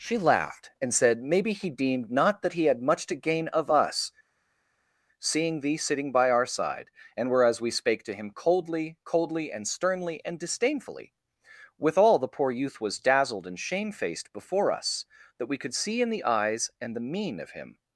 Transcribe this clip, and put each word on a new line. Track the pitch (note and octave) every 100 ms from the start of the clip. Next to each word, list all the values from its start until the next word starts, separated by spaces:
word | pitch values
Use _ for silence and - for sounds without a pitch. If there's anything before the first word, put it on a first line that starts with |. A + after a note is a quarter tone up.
She | - A3+
laughed | D#3+ A2 D2 - - _
and | B2+
said: | A2+ B2 A#2
"Maybe | C3 F3+ A3
he | G3+ F#3
deemed | B2 C3 C3 A2
not | B2+ F3+ G3+
that | F3+
he | E3+
had | D#3 B2
much | C3 F3
to | -
gain | D3+ D#3 D#3+ E3
of | D#3+ D3
us, | D3 F2+ - - _ _ _ _ _ _ _ _ _ _ _
seeing | - D3+ E3 D#3+
thee | C#3 D#3
sitting | - C#3 C#3+
by | B2+ B2+
our | A#2+ B2
side, | - D#2+ - - _ - -
and | B2+
whereas | B2+ A#2+ A2+
we | A#2
spake | - - A2 -
to | G2+
him | G#2
coldly | - E3 F#3 E3 E3 D#3+ E3
coldly | - E3+ E3 E3 D3+
and | G#2+ G#2
sternly | - F#3 F#3 F3 D#3+ E3+
and | E3+
disdainfully. | F3 - B3 D4 - - - _ _ _ _ - - _
Withal, | D3+ E3+ A3 E3+
the | B2+ -
poor | C3+
youth | B2 C#3 -
was | G#2+ -
dazzled | B2+ C3+ C3+ G#2 F2+
and | F2+
shamefaced | - F#3 G#3+ G3+ F#2 D#2+ -
before | - - F#3+ E3
us; | F2+ - - - - - _
that | B2
we | C#3
could | B2+
see | - G3+ A#3
in | A#3+
the | G#3+
eyes | A#2+ A2+ G#2+ A2+ - _
and | A#2
the | A#2
mien | A#2+ F#3 G3+ F#2
of | -
him." | E2+ B1+ G1+ _